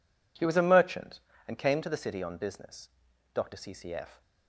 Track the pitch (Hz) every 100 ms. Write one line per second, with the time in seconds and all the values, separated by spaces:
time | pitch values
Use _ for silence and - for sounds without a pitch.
0 | _ _ _ - 165 170 175 185 175 -
1 | - - _ _ - 113 143 151 160 151
2 | 117 95 87 87 101 - - - - _
3 | _ _ _ - - 95 - 92 87 82
4 | - - _ _